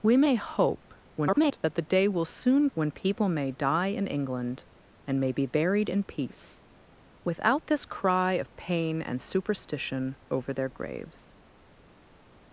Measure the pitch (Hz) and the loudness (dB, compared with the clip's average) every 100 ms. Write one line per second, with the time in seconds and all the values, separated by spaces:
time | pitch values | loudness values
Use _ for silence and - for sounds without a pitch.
0 | 214 254 294 233 - - 151 - - - | 6 6 6 2 0 0 0 0 -10 -20
1 | - - 151 202 311 - 160 165 160 190 | -12 -2 0 4 2 2 -2 -2 0 2
2 | 196 185 165 - 247 269 285 - 151 - | 4 2 -2 0 2 4 2 2 -2 0
3 | 190 202 202 160 135 131 135 160 196 202 | -2 0 0 2 -2 0 0 2 0 -2
4 | 196 143 135 127 123 127 - - - - | -2 -2 -2 -4 -4 -6 -12 -20 -20 -14
5 | - 135 131 131 139 151 170 202 208 202 | -4 0 0 0 0 0 2 0 0 -2
6 | 196 - 127 - - - - - - - | -4 -6 -8 -8 -18 -20 -20 -20 -20 -20
7 | - - 170 165 - 285 - 302 - - | -20 -6 -4 0 2 2 0 -2 -2 -2
8 | 190 185 185 185 - - - 175 160 160 | 2 2 2 0 -4 -10 -2 0 0 -2
9 | - - - 190 - 208 - 147 - 135 | -4 -6 -2 -2 -2 -4 -4 -6 -4 -4
10 | 131 131 - 135 127 135 131 - - 64 | -4 -8 -4 -4 -2 -4 -6 -6 -8 -8
11 | - - - - - - - - - - | -12 -18 -20 -20 -20 -20 -20 -20 -20 -20
12 | - - - - - | -20 -20 -20 -20 -20